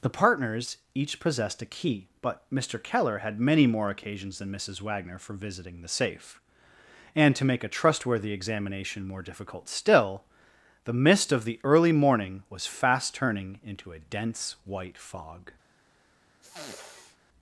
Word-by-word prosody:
The - - 0
partners 120 -1 +1 0.2
each 140 +2 -3
possessed 120 - -2
a - - -8
key, 95 -2 -5 0.2
but - - -4
Mister - - -4
Keller 105 - 0
had 110 +1 -7
many 145 +3 +6
more 110 -3 0
occasions 100 -2 -10
than 100 - -9
Missus 100 -1 -8
Wagner 100 -4 -7
for 105 - -14
visiting 95 -3 -12
the 85 - -17
safe. - - -4 0.7
And 150 -3 +7
to 135 - -1
make 125 -1 +1
a - - -6
trustworthy 125 -10 +1
examination 100 0 -6
more 95 0 -10
difficult 85 - -14
still, 95 0 +4 0.6
the 115 - -4
mist 155 +9 +6
of 130 -6 +1
the 115 0 -6
early 160 +4 +7
morning 120 -11 +3
was 95 -4 -8
fast 125 +1 +1
turning 100 -6 -3
into 100 -3 -14
a 80 - -16
dense 110 +7 -6
white 95 -2 -10
fog. - - -16
105 Hz, 150 wpm, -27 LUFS, 95-125 Hz, 0.7 s, And